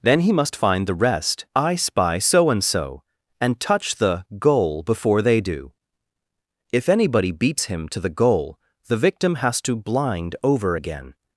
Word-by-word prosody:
Then 155 - +5
he 200 +6 +3
must 145 -8 0
find 95 0 0
the 95 - -1
rest 85 - 0
"I 160 +6 +2
spy" 90 - 0
so 170 - +5
and 105 -8 0
so - - -2 0.4
and 125 -1 0
touch 205 0 0
the 90 0 -1
"goal" 90 - +1
before 110 -2 +1
they 115 -1 +3
do. 95 -5 -7 1.0
If 125 +7 0
anybody 185 - +3
beats 125 - 0
him 80 -6 -7
to - - -6
the - - -4
goal - - 0 0.3
the 115 -1 0
victim 180 - +1
has 125 -2 -1
to 125 -2 -2
"blind" 110 -6 -4
over 110 -11 +1
again. 75 -6 -9
115 Hz, 170 wpm, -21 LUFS, 95-145 Hz, 1.0 s, Then